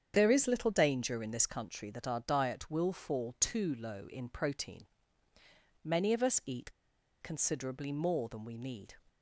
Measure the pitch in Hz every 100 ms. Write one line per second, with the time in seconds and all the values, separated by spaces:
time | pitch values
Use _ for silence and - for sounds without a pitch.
0 | _ 202 214 277 - 185 - 190 151 131
1 | 120 117 110 113 - 135 113 - 104 120
2 | 131 120 117 143 127 113 - 156 180 180
3 | - 135 120 - - 226 190 120 113 101
4 | - 131 120 - 147 139 - - - _
5 | _ _ _ _ - - _ _ 156 170
6 | 202 226 254 - - 123 - _ _ _
7 | _ _ - 156 - 147 131 131 143 143
8 | 175 165 113 110 113 117 131 117 95 -
9 | _ _